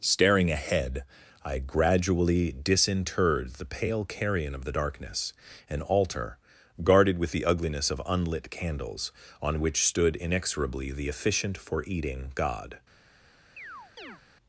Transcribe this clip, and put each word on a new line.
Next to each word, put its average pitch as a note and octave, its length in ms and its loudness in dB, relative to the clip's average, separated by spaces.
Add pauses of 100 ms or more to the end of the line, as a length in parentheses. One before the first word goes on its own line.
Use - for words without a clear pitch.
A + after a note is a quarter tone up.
Staring F#2 460 6
ahead, C#2+ 540 -2 (420)
I C2+ 140 -4
gradually F2 960 2
disinterred F2 960 2
the - 160 -12
pale A2 340 -2
carrion F#2 520 -4
of C2 100 -10
the D2 60 -4
darkness, C#2+ 640 -6 (340)
an D2 140 -4
altar, F2+ 560 0 (440)
guarded F#2+ 360 8
with E2+ 140 0
the D#2 120 -2
ugliness E2 460 0
of D2 160 -4
unlit E2+ 440 -2
candles, C#2 600 -6 (300)
on D#2 180 -2
which D#2 260 0
stood E2 300 2
inexorably C2+ 760 -4
the C#2+ 160 -4
efficient G2 480 -2
for - 260 -4
eating C2+ 500 -6
God. A#1 460 -4 (1700)